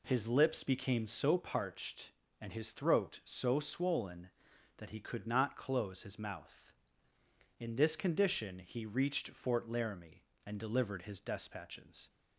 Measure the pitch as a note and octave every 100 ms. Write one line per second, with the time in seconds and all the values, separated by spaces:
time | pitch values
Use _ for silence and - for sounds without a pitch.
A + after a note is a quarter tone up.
0 | - B2+ G#2+ B2 D#3 - - B2+ - B2
1 | A2 - C#3+ F3+ - A#2+ G2 - - -
2 | - _ _ _ G#2+ G#2 G#2+ - D3 C3+
3 | F#2+ - - - B2+ C#3 C#3+ - F3+ D3+
4 | G2 F2 F2+ _ _ - _ - G#2 A2
5 | - A#2 G2+ B2 C#3 - - C3 G2+ F#2
6 | G2+ - G#2+ F2 - - - _ _ _
7 | _ _ _ _ _ _ A#2 A2+ D#3 -
8 | F#3+ D#3+ G3 - G2+ F#2 F#2 A#2+ A2 A2+
9 | C#3 - - - B2+ A#2+ A2 A#2+ A2+ F#2
10 | E2 - _ _ - G#2 G#2+ A#2+ G#2+ F#2+
11 | G#2 G2 - G#2 - F#2 F2 - E2 -
12 | - _ _